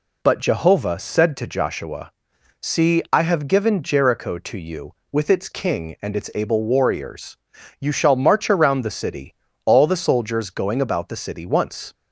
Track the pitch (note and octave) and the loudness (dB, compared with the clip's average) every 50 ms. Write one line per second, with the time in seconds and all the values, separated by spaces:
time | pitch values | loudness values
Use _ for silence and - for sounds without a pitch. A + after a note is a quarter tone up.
0 | _ _ _ _ _ C3+ B2+ B2 - B2+ A2+ G2+ - F3 G3 D#3 G#2+ F#2 E2+ F#2+ | _ _ _ _ _ 2 2 2 0 0 0 4 4 4 4 4 2 -2 -4 -4
1 | - - - - D#3+ E3+ C#3+ - A#2+ E2+ - F#2+ D#2 D#2 - - - D#2+ D2+ D2 | -8 -2 2 2 2 2 2 -6 -8 -6 -2 -2 -2 -2 -4 -8 -8 -8 -8 -10
2 | D2+ - _ _ _ _ _ _ _ _ _ _ - - - E3+ E3 E3+ E3+ E3 | -10 -14 _ _ _ _ _ _ _ _ _ _ -10 -4 0 2 2 4 2 0
3 | - - - D3 E3 E3 F3+ D#3 D3 C#3 F#3+ G3+ G3 A3+ G#3+ F#3 - - C#3+ C#3 | 2 2 2 2 2 2 0 -2 0 2 2 2 2 2 -2 -2 -2 0 0 2
4 | C#3 B2+ A#2+ - - G#2+ F2+ F2 _ - - G2 E2 D#2+ D#2+ D2+ C#2+ D#2 - _ | 2 2 0 0 -4 -6 -6 -6 _ -10 -10 -10 -8 -8 -8 -8 -10 -12 -16 _
5 | _ _ - C#3+ D3+ - G3 F3+ - - - - - F#3+ C#3 F2+ E2 D#2+ - _ | _ _ -4 -2 2 2 0 0 0 -14 -12 -6 -4 -2 -2 -2 -4 -8 -10 _
6 | - G#2 G2 G#2 - - - G#2 G#2+ G#2 A2+ A2 A2 A2 B2+ C3+ C3 A#2+ G2 D2+ | -8 -6 -6 -6 -8 -6 -6 -6 -2 0 0 0 0 0 2 2 2 2 0 -2
7 | C#2 A#1+ G#1+ - - - - _ _ _ _ - - - _ _ C#3 D3 C#3+ - | -6 -10 -12 -14 -18 -18 -20 _ _ _ _ -20 -20 -20 _ _ -4 -4 -2 2
8 | - D3+ C3+ B2+ C3 D#3 G3+ G#3 - - G#3 E3+ D#3 C#3 C#3 C3+ A2+ G#2+ - - | 2 2 4 4 4 4 2 2 2 0 2 4 4 4 4 0 -2 -4 -6 -4
9 | - F#2+ F2+ C#2+ C#2 - _ _ _ _ _ _ _ A2 A2+ B2+ D3 D#3 F3+ F3 | -6 -6 -6 -6 -12 -12 _ _ _ _ _ _ _ 6 6 6 6 4 2 0
10 | - - C3+ B2 A2+ G#2+ A2+ A2+ G#2+ - _ - G2 G2 A2+ C3+ C3+ G#2+ G2 F2 | 2 0 0 0 0 -2 -2 -4 -4 -4 _ -4 -2 -2 0 -2 0 0 -2 -4
11 | F2 _ A#2 - - - D#2+ E2+ E2+ F#2 C3 F3 B2+ - - - - - _ _ | -4 _ -10 -10 -8 -10 -10 -8 -4 -2 0 0 0 -2 -8 -16 -16 -16 _ _
12 | _ _ | _ _